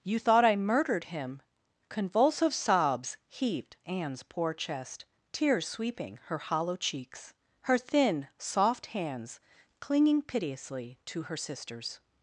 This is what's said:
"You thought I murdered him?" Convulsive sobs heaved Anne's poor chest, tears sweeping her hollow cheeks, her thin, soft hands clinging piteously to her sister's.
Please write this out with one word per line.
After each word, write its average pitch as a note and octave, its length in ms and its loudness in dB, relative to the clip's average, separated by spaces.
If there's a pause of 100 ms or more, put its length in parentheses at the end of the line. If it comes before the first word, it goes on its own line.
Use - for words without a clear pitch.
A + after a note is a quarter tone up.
"You G#3 140 -2
thought A3+ 260 6
I A3 120 6
murdered G#3+ 500 0
him?" C3+ 380 -8 (440)
Convulsive B3+ 680 2
sobs D3 640 2 (100)
heaved G3+ 580 -4
Anne's D#3+ 380 -6
poor E3 300 -4
chest, C#3 520 -8 (280)
tears C4 340 0
sweeping F3 600 -8
her D#3 120 -4
hollow E3+ 380 -2
cheeks, - 560 -8 (300)
her B3+ 140 2
thin, A3 520 2 (100)
soft - 480 0
hands C3+ 540 -6 (400)
clinging D4 420 4
piteously C3+ 840 -6
to - 160 -6
her D#3+ 140 -8
sister's. - 600 -10 (240)